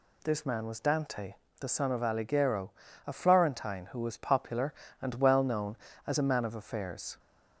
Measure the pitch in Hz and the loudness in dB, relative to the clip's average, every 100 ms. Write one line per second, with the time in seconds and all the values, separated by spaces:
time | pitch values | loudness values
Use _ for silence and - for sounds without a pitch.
0 | _ _ - 151 139 113 113 110 147 156 | _ _ -2 -2 -2 -4 -4 -2 0 0
1 | 151 - 98 - _ _ 131 - 139 123 | -2 -8 -10 -12 _ _ -6 -2 0 0
2 | 117 113 110 147 139 104 95 _ - - | 0 -2 0 2 2 0 -4 _ -20 -14
3 | - - 180 185 165 131 110 95 90 123 | -12 0 6 6 6 0 -6 -6 -6 -6
4 | 117 - - 135 - 120 143 - - - | -6 -6 2 2 2 -2 -2 -6 -20 -8
5 | 131 123 131 135 135 110 104 - - - | -6 4 6 6 4 0 -2 -8 -16 -14
6 | - 143 139 127 117 110 - 110 92 82 | -4 0 2 0 0 -6 -8 -6 -6 -8
7 | - - _ _ _ _ | -12 -16 _ _ _ _